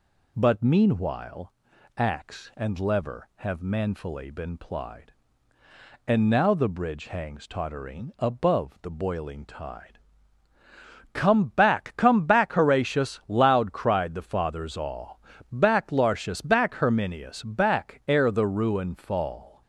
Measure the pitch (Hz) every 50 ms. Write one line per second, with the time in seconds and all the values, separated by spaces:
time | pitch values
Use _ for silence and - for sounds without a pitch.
0 | _ _ _ _ _ _ _ 113 110 120 117 - 113 123 156 196 220 208 131 85
1 | 92 78 65 60 60 62 - 78 90 - _ _ _ _ _ _ _ _ _ -
2 | 120 110 82 73 - - - - - - _ - 113 107 98 90 95 101 104 101
3 | 80 71 60 57 - _ _ _ - 104 92 82 90 95 104 110 107 104 98 -
4 | - 92 78 69 67 69 73 85 85 82 85 85 - - 87 73 65 58 57 57
5 | - _ _ _ _ _ _ _ _ _ _ _ _ - - - - - - _
6 | _ - 117 113 110 107 113 123 165 202 214 165 131 104 87 87 87 80 76 78
7 | - - - 90 80 76 73 71 - - - 92 80 78 76 71 67 67 67 80
8 | 113 160 - - - 120 123 123 - 175 175 113 76 76 _ _ - 87 80 78
9 | 95 92 87 82 78 73 71 71 71 - - - 80 67 60 55 - - _ _
10 | _ _ _ _ _ _ _ _ _ _ _ _ _ - - - - - - -
11 | - _ _ - - 190 220 220 185 117 _ - 202 214 156 104 _ - _ -
12 | 226 247 247 214 160 151 208 233 214 - - 180 160 147 139 135 127 - - 143
13 | 135 - - - _ - 104 117 131 135 131 123 117 98 - - - 123 104 95
14 | 87 85 82 90 - _ - 98 85 80 76 82 80 80 - 82 76 71 64 60
15 | 60 - - _ _ - - - - _ 123 120 175 214 226 202 - - 147 135
16 | 123 113 104 - - - 90 - - 147 226 233 247 - - - 147 123 117 113
17 | 104 90 85 80 67 64 - - - 113 107 - 196 214 185 110 - - - -
18 | _ - 147 147 135 120 101 113 107 101 95 104 113 113 104 98 92 90 85 -
19 | - - 101 90 80 67 60 62 - - - _ _